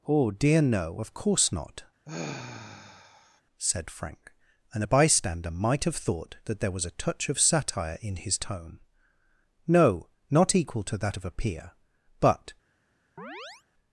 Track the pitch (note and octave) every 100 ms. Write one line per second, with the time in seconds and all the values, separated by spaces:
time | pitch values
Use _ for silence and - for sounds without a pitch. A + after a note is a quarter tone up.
0 | - D3+ A#2 G2+ C#3+ D#3+ C#3+ G#2 E2 G2
1 | A2 - G#3 F#3+ - F2 - - - _
2 | - D#3+ D3+ B2+ B2 A2+ G#2 G#2 - -
3 | - - _ _ _ _ - F2+ D#2+ -
4 | D#2+ - - _ _ _ _ G#2+ G#2+ C3
5 | D3+ - F#2 E2+ E2+ E2+ G#2+ C#3+ E3+ -
6 | - E2 - - - G#2+ G#2 F#2+ E2+ -
7 | - - - C#3 - D#3+ - - D#2+ E2
8 | A2 F2+ - - - F#2 E2 F2+ _ _
9 | _ _ _ _ _ _ - E3+ C#3+ F2
10 | - _ _ D3 F#3 F#3+ D3 A2+ G2+ G2+
11 | G#2 G2+ F#2 - A2+ D#2 - _ _ _
12 | _ _ C3+ - - - _ _ _ _
13 | _ - B4+ F4 D#5+ A#5+ _ _ _